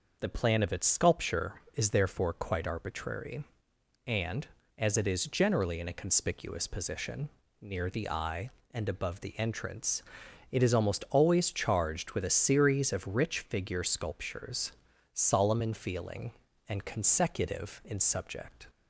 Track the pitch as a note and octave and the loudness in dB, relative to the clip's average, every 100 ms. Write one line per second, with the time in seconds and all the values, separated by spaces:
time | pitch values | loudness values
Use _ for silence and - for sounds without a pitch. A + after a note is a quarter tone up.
0 | _ _ G#2 - A#2 A2 G2+ F#2 - - | _ _ -6 0 2 2 2 2 2 6
1 | - E3 - E2 E2 - - - G#2+ G#2+ | 6 4 0 -2 -4 -10 -10 -2 2 4
2 | F#2+ - F2 - - E2+ E2+ E2+ F#2+ - | 2 2 -2 -2 -4 -2 -2 -6 -8 -10
3 | - G#2+ - D3 D3 _ _ _ _ _ | -8 -8 -8 -10 -12 _ _ _ _ _
4 | - G#2+ E2+ A2 - - _ - G#2+ G#2+ | -4 -2 -2 -6 -8 -18 _ -2 0 2
5 | G2 F#2 - - G3 E3+ F2+ E2 F2 - | 0 0 -2 0 2 2 0 -2 -6 -8
6 | F#2+ - - - - - - G2+ G2 - | 0 2 0 -6 -10 -6 -4 -4 -6 -6
7 | - A#2 D3 _ _ _ G#2+ F#2 F2+ A2+ | -6 -6 -8 _ _ _ -8 -4 -2 -4
8 | G2+ D#2+ D#2+ E2 A2+ - _ A#2+ G#2 F#2+ | -4 -4 -4 -4 -8 -12 _ -4 -4 -2
9 | F#2 F#2 G2 - A2+ - F2+ G2+ - - | -4 -4 -8 -4 -4 -4 -8 -6 -4 -4
10 | - - - - - B2+ B2 A#2 G#2 G2+ | -6 -20 -20 -20 -4 2 6 6 4 0
11 | - C#3 D#3+ F3 F3 - - F#2 D#2+ D#2+ | 0 4 4 4 2 -2 0 2 0 -4
12 | - G#2+ F2 - - C#3 C#3+ C#3 C#3 F#2+ | -6 -4 2 4 4 6 4 2 0 -2
13 | - G#2 D#3+ - - G#2 F#2+ F2+ F2 - | -2 -2 0 -4 -4 -6 -4 -2 0 0
14 | E2 - - - - A#2+ - - _ _ | -4 -6 -10 -10 -8 -6 -6 -8 _ _
15 | _ - - G2 G2+ A2+ A2+ G#2+ - F2+ | _ 4 6 6 4 4 0 -4 -4 -6
16 | F2+ F#2 A#2 - _ _ - G2+ - A2+ | -6 -8 -10 -12 _ _ -8 -8 -6 -2
17 | G2 - F3 - F2+ E2 - - - G#2 | 4 4 4 0 -4 -4 -10 -12 -10 0
18 | - - - - - - - _ | 0 0 -4 -12 -12 -18 -20 _